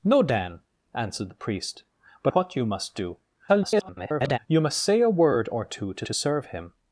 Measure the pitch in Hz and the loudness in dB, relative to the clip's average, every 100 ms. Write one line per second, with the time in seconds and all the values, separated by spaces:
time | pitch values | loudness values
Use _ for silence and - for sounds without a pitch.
0 | 196 277 160 110 90 85 _ _ _ 113 | 4 4 4 0 -2 -10 _ _ _ -6
1 | 107 - 95 - - 95 - - _ _ | -6 -6 -10 -8 -6 -6 -6 -12 _ _
2 | _ _ 139 185 180 139 113 95 - - | _ _ 0 0 -2 -2 -2 -4 -8 -6
3 | 90 87 _ _ - 202 190 214 - - | -8 -8 _ _ 2 2 4 0 -2 -12
4 | - 151 139 127 - 160 151 - - 214 | -4 -2 0 -2 2 2 2 0 2 4
5 | 233 175 160 120 113 113 104 - 101 95 | 4 4 4 4 0 -4 -6 -8 -8 -6
6 | - - 143 147 - 87 85 _ _ | -6 -2 -2 -2 -4 -12 -12 _ _